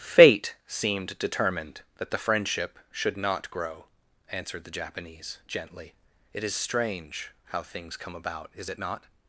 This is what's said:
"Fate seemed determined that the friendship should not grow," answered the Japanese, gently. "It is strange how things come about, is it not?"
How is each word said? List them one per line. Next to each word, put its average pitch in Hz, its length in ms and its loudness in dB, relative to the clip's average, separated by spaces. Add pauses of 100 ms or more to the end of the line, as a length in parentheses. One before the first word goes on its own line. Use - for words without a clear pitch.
"Fate - 540 10 (120)
seemed 98 520 -6
determined 90 640 -2 (140)
that - 140 -6
the - 60 -2
friendship 104 640 -2 (120)
should 101 240 -2
not 98 360 -2
grow," 82 340 -8 (440)
answered 90 360 -8
the 87 60 -14
Japanese, 82 680 -12 (100)
gently. 82 460 -10 (400)
"It 107 100 -6
is 104 120 -4
strange 98 760 -4 (160)
how 87 160 -6
things 85 340 -12
come 87 180 -12
about, 85 400 -10
is - 160 -10
it - 100 -10
not?" 92 300 -8 (220)